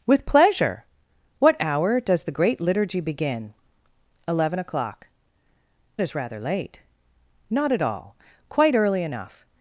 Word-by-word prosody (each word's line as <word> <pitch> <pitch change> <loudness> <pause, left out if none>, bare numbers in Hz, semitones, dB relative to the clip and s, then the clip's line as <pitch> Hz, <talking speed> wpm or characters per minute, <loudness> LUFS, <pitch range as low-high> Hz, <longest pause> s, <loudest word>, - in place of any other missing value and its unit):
"With 270 +3 +4
pleasure. 360 +7 +4 0.5
What 310 +2 +6
hour 165 +11 +1
does 185 -8 0
the - - -6
great 170 - +1
Liturgy 185 +1 0
begin?" 140 -9 -5 0.7
"Eleven 165 +1 -1
o'clock."" 180 - -6 0.9
Is 175 -5 -3
rather 120 -7 -6
late?"" 105 - -6 0.7
Not 280 +5 0
at 250 - +1
all. - - -4 0.3
Quite 300 -2 +4
early 200 -5 +2
enough. 160 -3 -10
180 Hz, 125 wpm, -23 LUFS, 155-250 Hz, 0.9 s, What